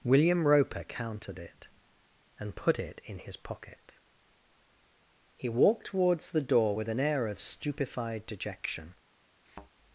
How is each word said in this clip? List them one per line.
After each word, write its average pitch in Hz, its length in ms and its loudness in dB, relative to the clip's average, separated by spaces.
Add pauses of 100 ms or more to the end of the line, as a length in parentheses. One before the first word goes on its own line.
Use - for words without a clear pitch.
William 156 440 4
Roper 143 360 4
counted 107 540 -8
it, - 300 -14 (720)
and 104 160 -6
put - 240 0
it 82 260 -8
in 98 140 -10
his - 180 -12
pocket. - 580 -14 (1400)
He 123 140 -4
walked 151 380 4
towards 180 440 0
the 160 100 2
door 110 360 4
with 107 120 -2
an 110 120 -2
air 139 280 0
of 104 120 -4
stupefied 117 880 -4
dejection. 92 680 -8 (1000)